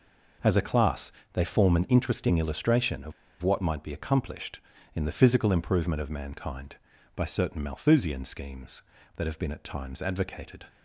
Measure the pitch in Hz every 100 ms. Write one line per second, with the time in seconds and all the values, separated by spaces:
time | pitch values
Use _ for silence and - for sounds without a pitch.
0 | _ _ _ _ 117 95 - 123 104 -
1 | - - _ - 87 - 98 85 87 127
2 | - - - 85 80 78 - 120 - 73
3 | 71 - _ _ 90 - 85 76 78 71
4 | - 139 - - - - _ - _ -
5 | 76 - 127 123 107 90 - 92 85 78
6 | 73 73 71 69 78 65 69 - _ _
7 | _ - 82 - 90 76 73 69 - 156
8 | 85 67 65 - 71 65 65 - _ _
9 | _ - 80 80 78 73 - 73 67 67
10 | 87 92 92 - - 95 - _